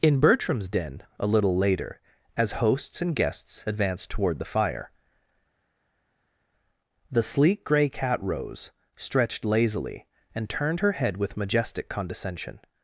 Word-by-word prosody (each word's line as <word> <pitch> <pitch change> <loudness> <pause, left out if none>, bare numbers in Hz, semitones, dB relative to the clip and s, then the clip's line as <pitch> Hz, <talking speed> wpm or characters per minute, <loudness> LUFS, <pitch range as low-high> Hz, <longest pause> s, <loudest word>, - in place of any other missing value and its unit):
In 150 -4 +5
Bertram's 140 - +4
den 85 -8 -4 0.2
a 105 - -1
little 105 -3 +3
later, 95 0 0 0.4
as 115 -3 +1
hosts 130 +8 +1
and 175 -2 -2
guests - - 0
advanced 100 -2 0
toward 95 -7 -1
the - - -8
fire, - - -1 2.2
the 120 -3 +2
sleek 145 - +4
gray 150 -1 +4
cat 125 -5 -2
rose, 95 - -5 0.3
stretched - - 0
lazily, 110 0 0 0.3
and 110 -1 -5
turned 155 - -1
her 205 +1 +3
head 120 - -2
with 100 0 -4
majestic 110 +3 0
condescension. 95 -2 -5
110 Hz, 130 wpm, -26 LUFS, 100-140 Hz, 2.2 s, In